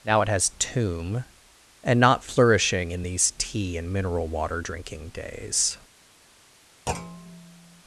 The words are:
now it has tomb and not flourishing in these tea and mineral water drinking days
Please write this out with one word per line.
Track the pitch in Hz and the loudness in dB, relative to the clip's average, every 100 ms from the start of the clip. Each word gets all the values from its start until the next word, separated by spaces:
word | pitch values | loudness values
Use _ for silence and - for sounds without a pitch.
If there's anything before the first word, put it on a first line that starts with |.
now | 107 110 | 4 4
it | 104 | 4
has | 98 - - | 2 0 -2
tomb | - 127 107 85 85 113 - - _ _ _ _ | -2 0 0 -2 -4 -4 -6 -18 _ _ _ _
and | - 120 | 0 6
not | 123 131 | 6 4
flourishing | - - 120 104 - 95 85 | 0 4 6 6 4 0 -2
in | 90 | -6
these | 90 90 - - | -6 -2 -2 -2
tea | - 110 95 85 | -6 -4 -4 -4
and | 85 | -4
mineral | 95 92 85 80 | -2 0 -2 -2
water | 80 78 85 | -4 -4 -4
drinking | 82 82 - 78 80 | -6 -10 -12 -12 -12
days | - - - 104 - - - - _ _ _ _ _ _ _ _ _ - - 170 - - - - - - - | -12 -12 -12 -6 -2 -2 -4 -20 _ _ _ _ _ _ _ _ _ -6 -6 -10 -18 -20 -20 -20 -20 -20 -20